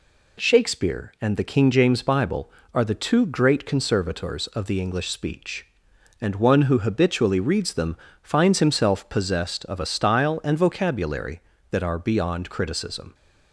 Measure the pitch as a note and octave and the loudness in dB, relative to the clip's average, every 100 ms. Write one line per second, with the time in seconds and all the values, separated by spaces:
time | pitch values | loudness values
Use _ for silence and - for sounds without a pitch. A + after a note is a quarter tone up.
0 | _ _ _ - - A#3+ - - F2+ B1 | _ _ _ -6 2 2 2 -4 -4 -4
1 | - _ A2 G2+ G2 C#3 C3+ B2+ B2+ A#2+ | -12 _ -4 -2 0 2 4 4 4 2
2 | - C3+ G2+ C#2 C2+ _ _ - A2 G#2 | 0 -2 -2 -6 -10 _ _ -4 -2 -4
3 | - A#3 G#3 B2 B2+ C#3+ - C#3 - G#2+ | 0 0 0 2 2 2 -2 -4 0 -2
4 | E2+ D#2+ E2 - - A2+ G2 F#2+ F#2 F2+ | -2 -8 -8 -8 -8 -8 -4 -4 -4 -6
5 | - - D#2+ - - - - _ _ _ | -6 -8 -8 -10 -14 -14 -16 _ _ _
6 | _ _ G#2+ G2 A#2 C#3+ C#3 B2+ G#2+ G2+ | _ _ -6 4 6 6 6 4 2 2
7 | F#3 - G#2+ F#2+ A2 G#3 F3+ - E2 E2+ | 2 4 2 2 2 0 0 -4 -4 -6
8 | - _ - D3 F#3 F#3+ D#3 - G#2+ F#2+ | -14 _ -2 2 4 4 2 4 2 0
9 | - G#2+ F#2 F2 F2 - - F2+ D#2+ - | -2 -4 -2 -2 -4 -8 -10 -8 -6 -2
10 | G#2+ A#2 D3 D#3+ D3 D3+ F3+ - F#3 A#2 | 0 2 0 -2 -2 0 0 0 -4 -2
11 | D#2 C#2 A1+ D2 _ _ _ F#2+ F2 E2+ | -4 -4 -8 -12 _ _ _ -4 -2 -4
12 | G2 A2 F2 E2+ F2+ - F#2 E2 - - | -2 0 -2 -4 -8 -6 -6 -6 -10 -14
13 | - _ _ _ _ | -18 _ _ _ _